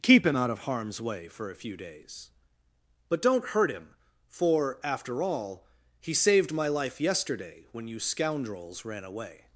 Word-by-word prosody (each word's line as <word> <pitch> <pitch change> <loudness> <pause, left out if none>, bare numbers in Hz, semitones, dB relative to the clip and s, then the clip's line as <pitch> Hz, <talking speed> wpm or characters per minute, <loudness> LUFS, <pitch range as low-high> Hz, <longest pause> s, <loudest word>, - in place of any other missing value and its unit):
Keep 250 -5 +10
him 155 -5 +4
out 125 -2 +1
of 110 - -5
harm's 115 -5 -5
way 105 -7 -6
for - - -10
a - - -13
few - - -10
days. - - -14 0.8
But 170 - 0
don't 250 0 +4
hurt 215 -2 +2
him; 80 -2 -13 0.3
for, 155 - +1
after 130 -2 -3
all, 100 - -4 0.3
he 165 - -6
saved 195 -1 +6
my 155 -1 0
life 145 -2 -2
yesterday, 190 +4 -1
when 115 -1 -10
you 115 0 -9
scoundrels 110 - -3
ran 105 -3 -8
away. 95 -7 -11
130 Hz, 170 wpm, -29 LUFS, 110-165 Hz, 0.8 s, Keep